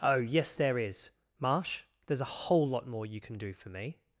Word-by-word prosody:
"Oh, 135 - +6
yes 135 +6 +3
there 135 -5 +3
is, 105 -5 -3 0.3
Marsh, - - +1 0.2
there's 145 -2 +1
a - - 0
whole 160 +2 +4
lot 130 -1 -1
more 110 -3 -5
you 105 0 -9
can 110 - -11
do 100 -2 -7
for 100 +3 -16
me. 105 - -8
120 Hz, 215 wpm, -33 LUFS, 105-140 Hz, 0.3 s, Oh